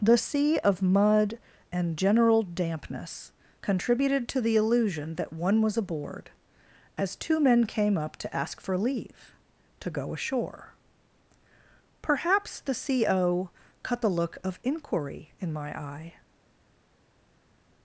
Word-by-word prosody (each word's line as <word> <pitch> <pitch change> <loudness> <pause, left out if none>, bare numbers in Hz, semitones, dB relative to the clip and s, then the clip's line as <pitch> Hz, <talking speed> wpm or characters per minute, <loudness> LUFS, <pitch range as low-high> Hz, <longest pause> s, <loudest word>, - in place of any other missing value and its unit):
The 230 +3 +8
sea 290 +5 +2
of 195 -2 +2
mud 210 +3 +4 0.4
and 170 -3 -1
general 225 +4 +5
dampness 170 -5 -6 0.3
contributed 240 +7 +1
to 260 - -1
the 225 0 +2
illusion 215 -9 +2
that - - -5
one 185 +7 +2
was 220 0 +2
aboard, 170 -9 -5 0.7
as 195 -1 -2
two 315 -1 0
men 245 -5 +6
came 210 -3 +1
up 155 0 -5
to - - -7
ask 140 +3 -4
for 185 -1 -1
leave 245 +6 -4 0.4
to - - -5
"go - - -5
ashore." 260 -3 -4 1.2
Perhaps 350 +8 +1
the 270 -3 -3
C 255 -4 0
O 180 -1 +1 0.3
cut 245 -1 -3
the 220 - +3
look 170 -2 -1
of 190 -1 -5
inquiry 240 - -4
in 180 - -4
my 150 -1 -6
eye. 150 +4 -10
210 Hz, 130 wpm, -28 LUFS, 175-240 Hz, 1.2 s, The